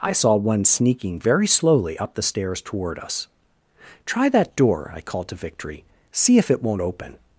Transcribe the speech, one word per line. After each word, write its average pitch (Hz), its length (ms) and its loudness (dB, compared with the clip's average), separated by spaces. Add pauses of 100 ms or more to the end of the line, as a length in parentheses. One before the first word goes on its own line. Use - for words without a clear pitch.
I 185 100 -2
saw 117 240 4
one 104 300 0
sneaking 117 540 0
very 175 280 2
slowly 113 500 2
up - 180 -8
the 110 60 -4
stairs 95 400 -4
toward 90 380 -6
us. - 280 -8 (760)
"Try 262 240 0
that 247 260 2
door," 95 380 2
I 80 60 -12
called 90 300 -8
to - 60 -8
Victory. 78 500 -12 (260)
"See - 280 4
if - 100 0
it 127 140 2
won't 107 180 0
open." - 380 -6 (180)